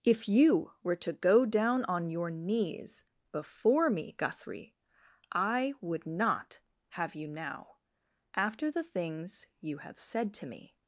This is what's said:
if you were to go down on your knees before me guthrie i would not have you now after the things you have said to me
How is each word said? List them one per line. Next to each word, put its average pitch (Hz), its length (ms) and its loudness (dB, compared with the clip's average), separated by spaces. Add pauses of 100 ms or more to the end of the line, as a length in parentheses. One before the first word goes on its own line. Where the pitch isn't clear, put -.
if 226 240 4
you 226 560 6
were 175 140 2
to 170 160 -4
go 214 320 6
down 226 400 0
on 175 240 0
your 170 220 -4
knees 175 720 -4 (260)
before 269 580 2
me 180 280 -2
guthrie - 580 -8 (560)
i 247 500 0
would 170 260 -4
not 165 540 -2 (280)
have - 260 -6
you 151 120 -8
now 151 500 -10 (580)
after 214 360 0
the 330 120 -2
things 165 640 -6 (140)
you 151 180 -6
have - 200 -14
said 226 360 -4
to 156 120 -8
me - 300 -14 (100)